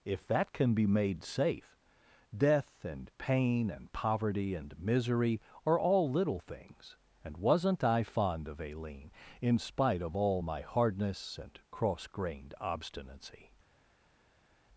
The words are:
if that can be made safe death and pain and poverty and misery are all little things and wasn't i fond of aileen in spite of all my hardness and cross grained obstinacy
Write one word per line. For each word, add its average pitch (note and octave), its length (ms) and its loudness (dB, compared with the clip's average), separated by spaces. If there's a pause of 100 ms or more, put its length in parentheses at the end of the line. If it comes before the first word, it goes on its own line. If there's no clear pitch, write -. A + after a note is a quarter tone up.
if G2 220 -4
that C#3 260 0
can B2 200 4
be G#2+ 140 4
made G2 360 2
safe - 540 -2 (580)
death C#3+ 500 2
and C#2 320 -8
pain B2 520 2
and C2+ 220 -10
poverty G#2 640 0
and D2+ 240 -8
misery A#2+ 640 2 (240)
are D#3+ 140 2
all F3+ 300 4
little C3+ 300 0
things - 580 -16 (260)
and D#2+ 140 -10
wasn't E3 460 2
i A#2 200 4
fond F2+ 440 0
of D#2 120 -10
aileen D2+ 520 -10 (300)
in A#2+ 180 4
spite A#2 420 0
of E2 140 -4
all G2 260 2
my D#2+ 220 -4
hardness G2+ 760 -2
and - 220 -14 (100)
cross - 380 -2
grained D2 540 -8
obstinacy C#2+ 920 -10 (1200)